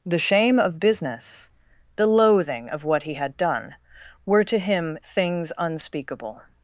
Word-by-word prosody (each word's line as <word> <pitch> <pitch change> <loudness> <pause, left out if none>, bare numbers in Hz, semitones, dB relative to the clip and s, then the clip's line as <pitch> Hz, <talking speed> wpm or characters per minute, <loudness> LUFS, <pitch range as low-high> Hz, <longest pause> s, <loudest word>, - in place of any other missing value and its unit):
The 175 -1 -1
shame 215 +9 +5
of 170 -7 0
business, 215 +4 0 0.4
the 215 - +2
loathing 205 - +3
of 155 0 -9
what 155 -1 0
he 155 0 -8
had 140 -1 -6
done, 175 -2 -3 0.5
were 210 +1 +4
to 225 +3 +1
him 180 -6 -2
things 175 -4 -3
unspeakable. 150 -8 -4
175 Hz, 145 wpm, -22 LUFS, 155-210 Hz, 0.5 s, shame